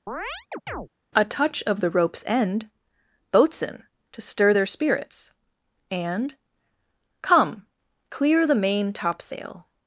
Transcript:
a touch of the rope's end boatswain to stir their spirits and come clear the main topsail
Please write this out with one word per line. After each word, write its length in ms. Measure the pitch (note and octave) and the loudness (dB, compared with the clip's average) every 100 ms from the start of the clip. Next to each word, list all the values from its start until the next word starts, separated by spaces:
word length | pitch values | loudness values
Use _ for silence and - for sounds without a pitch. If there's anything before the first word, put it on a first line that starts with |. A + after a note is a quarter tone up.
| - C4+ A4+ F#5 C6 - - - - _ _ - | -12 -10 -10 -12 -12 -14 -12 -12 -14 _ _ 0
a 80 | |
touch 380 | G#3 - D4+ - | 0 0 -2 -2
of 160 | - G3+ | -4 -2
the 120 | F3 | 0
rope's 320 | F3 E3+ - - | 2 0 -2 -2
end 440 | A#3+ G3 G#3 A3 _ _ _ _ _ _ | 0 0 -2 -6 _ _ _ _ _ _
boatswain 540 | D3 D#4+ - D#3+ - _ _ _ | 4 4 2 -6 -8 _ _ _
to 80 | - | -10
stir 300 | - - G3+ | -8 2 4
their 140 | G3+ | 4
spirits 680 | F#3+ - D4+ G3+ - - - _ _ _ _ _ _ | 0 -2 0 0 -4 -10 -10 _ _ _ _ _ _
and 460 | F#3 E3+ F#3 C4+ - _ _ _ _ _ _ _ _ | -6 -4 -4 -6 -8 _ _ _ _ _ _ _ _
come 460 | - E4+ E3+ G3+ _ _ _ _ _ | 4 4 4 -2 _ _ _ _ _
clear 380 | - C#4+ D#4+ D#4+ | -2 2 4 4
the 80 | |
main 400 | B3 F#3+ G3+ G3+ | 2 2 0 -2
topsail 720 | G3+ F3+ F3 - - - F3 _ _ | -2 -4 -4 -8 -10 -12 -16 _ _